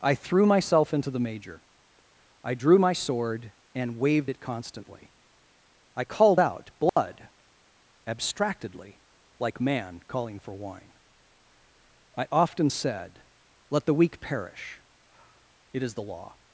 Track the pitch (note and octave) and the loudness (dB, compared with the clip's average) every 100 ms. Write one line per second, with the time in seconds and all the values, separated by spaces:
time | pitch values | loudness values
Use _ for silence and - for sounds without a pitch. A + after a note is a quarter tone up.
0 | C#3 C#3 - F3+ G#3 G3 - E3 D3+ D3 | 2 0 2 4 6 4 4 4 4 0
1 | C#3 B2+ A#2 G#2+ G2+ D#2+ _ _ _ _ | -2 -2 -4 -6 -12 -18 _ _ _ _
2 | _ _ _ _ - B2 C#3 F#3+ F#3 E3+ | _ _ _ _ -6 0 6 8 6 0
3 | - A#2+ A#2 A2+ A#2 _ _ B2+ B2 A#2 | -2 -2 -2 -6 -10 _ _ -6 -6 0
4 | C#3 D3+ C#3 C3 - A#2 - - G2+ - | 2 2 0 -8 -8 -8 -10 -16 -18 -20
5 | - _ _ _ _ _ _ _ _ - | -20 _ _ _ _ _ _ _ _ -8
6 | B2+ - G#3+ F3+ D#3 F2 - _ D#3+ - | -8 4 6 6 2 -2 -16 _ 2 2
7 | F#2+ - - _ _ _ _ _ _ _ | -2 -10 -20 _ _ _ _ _ _ _
8 | - A2+ - - G#3 - G#2+ F#2 G2 - | -10 -6 -6 -2 -4 -4 -12 -14 -20 -20
9 | _ _ _ _ A#2 - B2+ C#3 F#2 E2+ | _ _ _ _ -6 -2 -2 -2 -4 -14
10 | - B2+ A#2 G2+ - G2 G2+ F#2+ - _ | -8 -8 -6 -10 -14 -12 -12 -14 -20 _
11 | _ _ _ _ _ _ _ _ _ _ | _ _ _ _ _ _ _ _ _ _
12 | _ - C3 D#3 E3+ - D3 - C#3 G2+ | _ -8 -2 0 0 0 -2 0 -6 -6
13 | F2 - _ _ _ _ _ D3 - D3+ | -12 -18 _ _ _ _ _ -2 0 2
14 | E3+ - - C3 F2+ - - - _ _ | 2 0 -8 -8 -8 -14 -16 -18 _ _
15 | _ _ _ _ _ _ _ C3 B2+ G#2+ | _ _ _ _ _ _ _ -6 -6 -8
16 | G#2 E2+ G2+ - _ | -10 -12 -16 -20 _